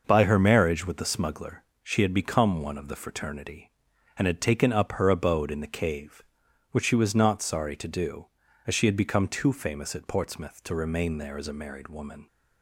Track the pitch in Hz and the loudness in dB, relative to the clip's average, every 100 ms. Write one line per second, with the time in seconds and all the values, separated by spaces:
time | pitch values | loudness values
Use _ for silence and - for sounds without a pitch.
0 | - 104 98 104 98 117 85 80 87 82 | 6 6 6 6 6 6 6 2 -4 -6
1 | - - 80 76 78 - _ _ - - | -6 -4 -4 -6 -14 -16 _ _ -4 0
2 | 98 95 - - 110 85 71 71 71 - | 2 0 2 2 2 2 -4 -10 -10 -12
3 | - - 73 73 71 73 - _ _ _ | -10 -10 -10 -10 -12 -16 -20 _ _ _
4 | _ - 95 85 - 117 127 107 101 - | _ -2 0 0 0 2 2 2 0 2
5 | 95 87 87 82 73 73 73 - 85 71 | 2 4 2 0 -2 -6 -8 -4 -4 -4
6 | 76 - _ _ _ _ _ 123 - 120 | -12 -20 _ _ _ _ _ -4 0 2
7 | 107 110 110 101 - 80 76 71 82 90 | 2 4 4 2 -4 -4 -4 -8 -6 -4
8 | 80 73 - _ _ _ - - 113 101 | -4 -6 -18 _ _ _ -4 2 2 2
9 | 101 104 95 - 139 131 78 73 71 73 | 0 0 0 0 0 0 -6 -8 -10 -10
10 | - 98 85 - 76 - - 82 80 82 | -4 -4 -4 -8 -12 -14 -8 -4 -2 -2
11 | 85 78 71 71 73 73 73 69 73 76 | -2 -4 -8 -10 -10 -10 -12 -14 -14 -12
12 | 71 71 - _ _ _ | -12 -16 -20 _ _ _